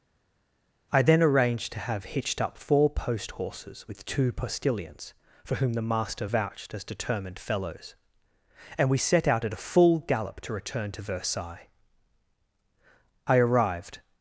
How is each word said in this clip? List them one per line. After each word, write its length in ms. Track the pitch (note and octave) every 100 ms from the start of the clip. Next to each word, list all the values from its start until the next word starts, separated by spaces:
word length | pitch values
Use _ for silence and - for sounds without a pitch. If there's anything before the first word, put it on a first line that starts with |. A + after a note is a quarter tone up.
| _ _ _ _ _ _ _ _ _
I 120 | C#3
then 180 | B2+ D#3+
arranged 500 | D#3+ C3+ B2 A#2 -
to 60 | G#2
have 240 | - G#2+
hitched 380 | - C3 - -
up 160 | A2 -
four 320 | - C#3+ D3
post 420 | - - A2+ -
horses 560 | - F#2 - - - -
with 180 | G2+ -
two 260 | - B2+
postilions, 840 | - A2+ - C#3+ A2 E2+ - - _ _ _
for 120 | - G#2
whom 180 | B2+
the 100 | A#2
master 420 | A2+ A2+ A2 -
vouched 500 | G2+ A2+ G2+ - -
as 120 | -
determined 540 | - A2 - A2 F#2 F2+
fellows, 560 | - G#2 F2+ D#2+ - - _ _ _ _ _ - - -
and 120 | C3
we 80 | C3+
set 300 | - E3+ D#3
out 160 | A2+
at 100 | A2
a 100 | G2+
full 360 | - F3+ F3 E3
gallop 400 | - A#2+ G#2+ -
to 120 | -
return 400 | G#2 - A#2+ G#2
to 80 | G2
Versailles. 680 | G2 F#2 - - E2+ E2+ - _ _ _ _ _ _ _ _ _ _ _ _ _ _ _ -
I 100 | B2+
arrived 600 | A#2+ B2 G#2 F2 - - _ _